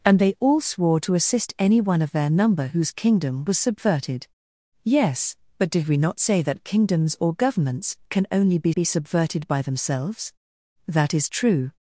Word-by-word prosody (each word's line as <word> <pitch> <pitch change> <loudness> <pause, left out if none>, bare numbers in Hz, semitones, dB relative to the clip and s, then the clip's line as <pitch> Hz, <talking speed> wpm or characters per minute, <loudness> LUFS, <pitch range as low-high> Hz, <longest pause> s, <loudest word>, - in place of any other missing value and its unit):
And 200 -1 +7
they 195 0 +3
all 280 +5 +3
swore 170 - +1
to 185 - -1
assist 210 +7 +1
any 200 +4 +5
one 185 -7 +1
of 155 -2 -2
their 150 -2 -1
number 175 -4 +2
whose 160 +3 -2
kingdom 150 - 0
was 195 -3 +1
subverted. 170 - -2 0.6
'Yes.' 235 - +1 0.2
But 190 -4 0
did 160 -3 -1
we 145 - +2
not 160 +5 0
say 195 -6 +3
that 140 -1 -4
kingdoms 180 -7 +1
or 165 0 0
governments 180 - -2
can 195 -1 0
only 190 -2 +3
be 165 +1 0
be 175 +2 0
subverted 165 -1 -1
by 140 -3 -1
themselves? 135 - -4 0.6
'That 155 -3 +1
is 150 -2 +1
true.' 165 - 0
170 Hz, 175 wpm, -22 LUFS, 150-200 Hz, 0.6 s, And